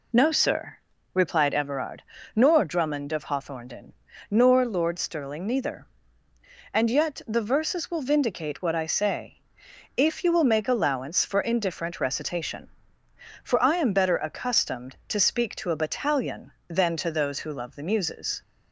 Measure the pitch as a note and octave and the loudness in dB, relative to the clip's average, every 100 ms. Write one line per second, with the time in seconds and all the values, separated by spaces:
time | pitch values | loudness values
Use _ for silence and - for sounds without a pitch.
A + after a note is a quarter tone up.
0 | _ A3+ D4+ - - - - - _ _ | _ 4 4 2 0 0 -4 -18 _ _
1 | _ F#3 F3+ E3 C#3+ D3 C#3+ C#3 G2 D2 | _ 0 2 2 2 0 -2 -4 -6 -8
2 | _ - - G#3+ C4 D#4+ E3 F3 D#3 C#3+ | _ -20 -6 2 6 6 2 0 0 -2
3 | C#3+ D#3 - C#3+ - B2+ B2 A2+ A#2 - | -4 -6 -2 -4 -4 -12 -10 -14 -16 -20
4 | _ - - G#3 B3+ B3+ B3 F#3+ E3+ F3 | _ -20 0 4 6 6 2 0 -2 -2
5 | - D#3 C#3 D3+ G3 C4 G3+ G2 - _ | -6 -6 -6 -6 -2 -2 -2 -8 -16 _
6 | _ _ _ _ _ - - A3 A3+ C4 | _ _ _ _ _ -20 -4 0 2 2
7 | D#4 - - A3+ G#3+ C#4 D#4 F4+ - E4 | 0 -4 -4 -4 0 0 0 -6 -4 -4
8 | B3+ D4+ B3 - D#3 C#3+ F3 D#3+ D#3+ - | 2 2 2 -2 -6 -2 -2 -2 -2 -2
9 | G#3 C#3 G#2+ _ _ _ - - - - | 0 -2 -6 _ _ _ -20 -20 -8 2
10 | D#4 - F4 E4+ C#4 A3 G#3+ A#3+ D3+ C3 | 2 2 2 4 4 4 2 2 2 0
11 | C3+ - - G3 - A#3 G3+ - E3+ - | -2 -4 0 0 2 0 0 -4 -8 -2
12 | C3 - - F3 D3+ D#2+ - - _ _ | -2 -2 -4 -4 -6 -10 -14 -20 _ _
13 | _ _ - - - A#3+ C4 F4 C4+ F#3+ | _ _ -20 -20 -2 2 4 4 4 4
14 | F#3 F3 D#3 - B3 A3+ - B2 B2+ - | 4 2 0 -4 -2 0 -2 -6 -8 -16
15 | _ G#3 - - A#3+ - F3+ D3+ D#3 - | _ -2 0 0 -2 -2 -4 -2 -2 -2
16 | C#4+ D4 D#3+ G#2+ A#2 _ _ E3+ F3 E3 | 0 0 0 -6 -12 _ _ 0 2 0
17 | F3 D#3 C#3+ C#3 D#3 C#3 B2 - D#3+ G#3+ | -2 0 -2 -4 -6 -6 -8 -8 -2 -2
18 | E3 - - - _ _ _ | -2 -6 -8 -8 _ _ _